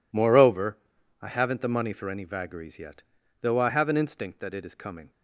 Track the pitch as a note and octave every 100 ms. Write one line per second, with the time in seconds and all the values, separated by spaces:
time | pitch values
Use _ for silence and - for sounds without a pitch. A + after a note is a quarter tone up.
0 | _ G#2+ A2+ B2+ C3 F#2 G#2 - _ _
1 | _ _ G#2+ A#2+ B2 B2 B2 A#2+ A2+ G2
2 | G2 G2 F2+ G2 F2+ F2 D#2+ - D#2 -
3 | _ _ _ _ A#2 A#2+ B2 C#3+ D3+ D3+
4 | D3+ - G2 - G2 G2 F2 - G#2 E2+
5 | D2 _